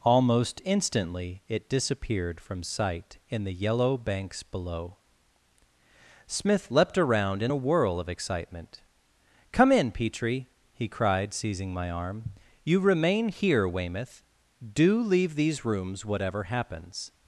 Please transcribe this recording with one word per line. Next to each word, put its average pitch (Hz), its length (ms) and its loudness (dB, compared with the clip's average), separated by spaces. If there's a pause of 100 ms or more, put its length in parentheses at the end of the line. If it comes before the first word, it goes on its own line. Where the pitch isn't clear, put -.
Almost 120 600 4
instantly 90 800 -2
it 110 220 -6
disappeared 101 720 -2
from 90 220 -8
sight 90 560 -6 (100)
in 110 140 -4
the 98 100 -6
yellow 117 440 0
banks 98 440 -6
below. 90 560 -8 (1300)
Smith - 460 0
leapt 151 260 4
around 107 460 2
in 123 80 0
a 143 80 0
whirl 127 420 2
of 87 80 -4
excitement. 87 760 -8 (720)
"Come 262 220 6
in, 156 180 4
Petrie!" 120 580 -4 (240)
he 117 140 -6
cried, 101 460 0
seizing 95 400 -6
my 90 180 -4
arm. 92 400 -6 (320)
"You 170 160 2
remain 190 500 2
here, 147 380 2
Weymouth; 90 560 -6 (500)
do 196 300 4
leave 185 320 2
these 151 300 0
rooms 95 400 -2
whatever 101 400 -2
happens!" 87 680 -8 (160)